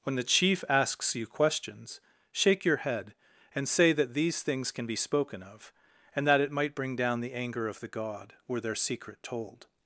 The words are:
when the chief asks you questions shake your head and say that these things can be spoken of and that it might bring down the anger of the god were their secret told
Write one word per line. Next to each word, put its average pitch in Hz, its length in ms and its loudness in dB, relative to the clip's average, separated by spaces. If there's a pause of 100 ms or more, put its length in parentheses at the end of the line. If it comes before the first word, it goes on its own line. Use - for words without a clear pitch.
when 135 120 -2
the 123 80 -2
chief 185 440 2
asks - 480 2
you 113 120 -6
questions 113 720 -2 (320)
shake - 340 4
your 160 120 4
head 107 360 -6 (400)
and 139 140 -2
say 165 260 6
that 139 200 0
these 160 280 0
things 131 300 -2
can 123 140 -6
be 113 100 -4
spoken 139 480 -2
of 101 300 -20 (420)
and 143 120 2
that 143 140 6
it 143 100 0
might 147 240 -2
bring 131 200 -4
down 120 240 0
the 123 140 -6
anger 120 340 -4
of 104 120 -6
the 113 80 -10
god 107 460 -8 (140)
were 123 140 -2
their 110 140 -4
secret - 480 -4
told 117 440 -10 (180)